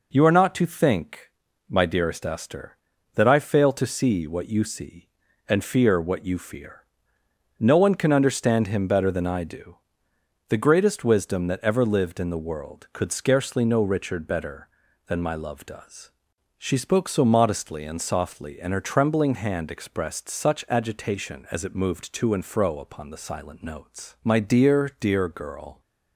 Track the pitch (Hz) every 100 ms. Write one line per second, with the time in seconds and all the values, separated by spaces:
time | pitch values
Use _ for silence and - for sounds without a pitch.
0 | _ 131 156 175 165 - 170 - 156 95
1 | 76 - - _ _ _ _ 95 90 90
2 | 82 - 85 80 - - - _ _ _
3 | _ - 110 147 - 147 143 127 127 -
4 | 131 95 76 85 98 107 107 - 73 87
5 | _ _ _ _ - 101 - 131 120 90
6 | 82 92 90 90 - 71 - - _ _
7 | _ _ _ _ _ _ 110 160 202 190
8 | 165 143 139 - 123 113 104 107 92 98
9 | 95 90 90 90 82 - - - _ _
10 | _ _ _ _ _ 110 139 170 202 -
11 | 120 107 - 95 87 90 110 113 117 104
12 | 87 85 87 85 80 78 71 73 - -
13 | 90 - - 135 - 131 117 117 101 92
14 | - 90 80 85 76 71 - _ _ _
15 | _ 87 85 80 76 71 - - - -
16 | - _ _ _ _ _ - 131 - 190
17 | - - 123 113 113 98 - 78 76 82
18 | - 92 87 - 73 69 87 95 - 139
19 | 147 156 147 127 107 90 78 - - -
20 | 78 - - - 151 151 - 120 113 107
21 | - 101 - 69 - - 95 90 95 85
22 | - - 117 98 - 113 95 73 69 -
23 | 73 76 - 78 73 76 80 76 - -
24 | - _ 113 113 98 123 139 143 139 _
25 | 101 98 90 - 73 73 71 - _ _
26 | _